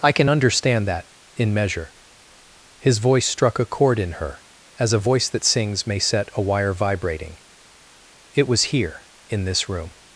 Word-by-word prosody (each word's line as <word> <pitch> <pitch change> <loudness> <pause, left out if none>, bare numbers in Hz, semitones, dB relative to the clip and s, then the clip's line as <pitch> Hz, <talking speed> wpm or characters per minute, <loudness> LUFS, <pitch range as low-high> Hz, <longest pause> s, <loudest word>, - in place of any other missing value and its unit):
"I 145 - +7
can 145 -1 +3
understand 125 -6 +3
that, 90 -3 -5 0.3
in 110 -3 0
measure." 90 -6 -2 0.9
His 125 -5 +2
voice 125 +1 +3
struck 125 -1 +1
a 125 - +2
chord 125 -2 +2
in 90 -5 -4
her, 75 -4 -10 0.3
as 115 -1 +1
a 110 +2 +1
voice 125 -3 +3
that - - -5
sings 105 -4 +2
may 100 -2 -2
set 100 +2 +1
a - - -1
wire 100 -1 0
vibrating. 95 -5 -4 0.9
"It 145 -1 +3
was 120 -5 +4
here, - - -3 0.2
in 100 -4 -4
this 95 0 0
room." 90 -2 -8
105 Hz, 170 wpm, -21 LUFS, 95-125 Hz, 0.9 s, I